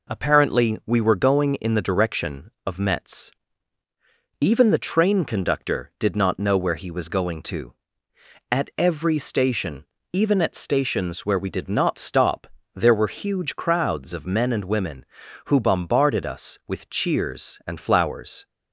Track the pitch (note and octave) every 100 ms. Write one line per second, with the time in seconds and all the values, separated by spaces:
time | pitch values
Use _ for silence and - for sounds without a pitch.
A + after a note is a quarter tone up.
0 | - A2 D3 D3 D3 B2 A#2 G#2+ - A#2
1 | A2 G2 C3 C#3+ C#3+ C#3 A2+ A2 G2 F#2
2 | A2 - D#2+ C#2 E2 _ - F2 G2 F2+
3 | - - - _ _ _ _ _ _ _
4 | _ _ _ _ E3 A3+ A3+ D#3 - -
5 | F3+ G3+ - G#2+ F2+ D2+ - C#2+ B1+ _
6 | G#2+ F#2+ F#2+ - G2+ G2 F2+ D#2+ F2+ E2+
7 | E2 G2 F2+ D#2+ - E2+ A#1+ _ _ _
8 | _ _ - - _ C3 - - F3 D3+
9 | D#3+ D#3 - C#3+ C3 A#2+ F2 C#2+ - _
10 | _ F#3 G#3 G3 E3+ - - C3+ C3 G#2+
11 | F2+ E2 G2+ F#2+ F#2 F#2+ E2+ G#2+ E3 -
12 | - C3+ A2 - - - _ - A#2 G#2+
13 | G#2+ - G3+ G3 D#3+ - - E3+ C#3 D#2
14 | C2 E2+ D#2 G2+ B2 A2+ F#2 G#2+ F2+ C2+
15 | - - - - - C#3 A2 F#2 F2 A#2+
16 | D3 A2 D2 C2+ - - - F#2+ - -
17 | F3 C3+ D#2 C2 - - - E2+ - G2
18 | E2 C2 A#1+ - - _ _